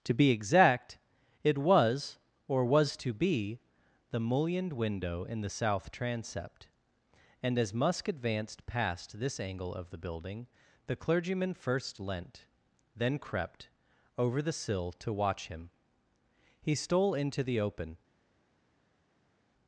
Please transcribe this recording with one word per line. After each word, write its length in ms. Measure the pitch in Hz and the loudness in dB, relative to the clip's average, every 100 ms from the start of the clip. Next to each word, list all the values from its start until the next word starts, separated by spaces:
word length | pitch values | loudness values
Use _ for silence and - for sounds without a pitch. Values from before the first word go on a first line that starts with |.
To 80 | - | 0
be 180 | 117 143 | 6 6
exact, 640 | 113 101 165 170 123 - - _ _ _ _ | 6 6 8 8 8 -4 -20 _ _ _ _
it 140 | 151 139 | 2 2
was, 600 | 147 185 113 135 - - _ _ - | 6 6 6 2 -6 -14 _ _ -2
or 180 | 131 | 0
was 320 | 123 147 147 - | 4 4 4 -2
to 160 | 127 | -6
be, 460 | 110 185 139 101 117 _ _ _ _ _ | 0 0 0 -2 -8 _ _ _ _ _
the 100 | 120 | -4
mullioned 540 | 113 131 160 180 185 | 0 0 0 -2 -4
window 500 | 131 110 98 87 85 | -2 -2 0 -2 -4
in 180 | 95 113 | -4 -6
the 80 | 101 | -6
south 420 | - 113 101 - | -2 0 0 -4
transept; 800 | - 123 120 107 - - _ - _ _ _ _ _ - _ | -8 -6 -6 -6 -10 -10 _ -20 _ _ _ _ _ -20 _
and 140 | 127 123 | -2 0
as 160 | 110 | 0
Musk 340 | 110 151 175 - | 0 0 0 -6
advanced 580 | 156 120 107 110 - | -4 -2 -2 -4 -12
past 540 | - 120 104 92 - 104 | -8 -2 -2 -4 -12 -6
this 200 | 135 - | -6 -4
angle 340 | 98 92 90 | -8 -6 -6
of 180 | 95 85 | -8 -10
the 60 | 82 | -10
building, 500 | 87 82 90 104 120 _ - _ - | -8 -8 -8 -12 -14 _ -20 _ -10
the 80 | |
clergyman 580 | 131 - 170 175 190 185 | -6 0 -2 0 -2 -4
first 480 | 175 - 131 - - | -4 -2 -2 -4 -10
leant, 460 | 98 92 87 - - _ _ _ _ 104 | -6 -6 -8 -18 -20 _ _ _ _ -4
then 240 | 120 143 | -2 -2
crept, 500 | - 101 85 _ - _ _ _ _ - | -4 -4 -4 _ -20 _ _ _ _ -2
over 240 | 123 131 | 0 0
the 100 | 151 | -4
sill 400 | 156 - 95 87 | -6 -4 -2 -4
to 200 | - - | -6 -6
watch 360 | 101 101 95 - | 0 0 -2 -8
him. 200 | 82 82 _ _ _ _ _ _ _ _ _ | -12 -14 _ _ _ _ _ _ _ _ _
He 140 | - 147 | -2 -2
stole 380 | - 180 196 | 2 2 2
into 300 | 143 143 139 | 0 -2 -2
the 160 | 127 117 | 0 0
open. 380 | 104 - 80 85 _ _ _ _ _ _ _ _ _ _ _ _ _ _ _ _ | 0 -2 -10 -10 _ _ _ _ _ _ _ _ _ _ _ _ _ _ _ _